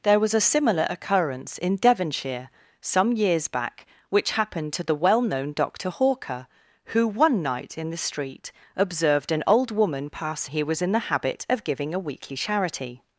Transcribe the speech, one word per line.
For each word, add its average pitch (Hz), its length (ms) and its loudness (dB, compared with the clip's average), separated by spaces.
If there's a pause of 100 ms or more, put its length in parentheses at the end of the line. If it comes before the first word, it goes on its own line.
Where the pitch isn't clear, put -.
There 208 160 6
was 214 140 2
a 220 80 4
similar 226 480 2
occurrence 165 680 -2
in 185 160 0
Devonshire, 151 760 0 (320)
some 202 300 2
years 196 360 2
back, - 380 -6 (240)
which - 300 0
happened 160 340 -2
to 175 100 -6
the 156 120 2
well 185 260 4
known 147 300 -2
Doctor - 380 -2
Hawker, 180 580 -2 (380)
who, 233 200 2
one 220 380 2
night 127 340 -4
in 160 120 -6
the 165 80 -6
street, - 560 -8 (240)
observed 165 560 2
an 156 120 0
old 233 260 4
woman 160 380 0
pass 156 380 -8
he 151 180 -2
was 156 200 0
in 180 80 0
the 220 180 0
habit - 400 -2
of 240 140 0
giving 147 320 -4
a 185 40 -2
weekly 143 380 -8
charity. 156 640 -4 (180)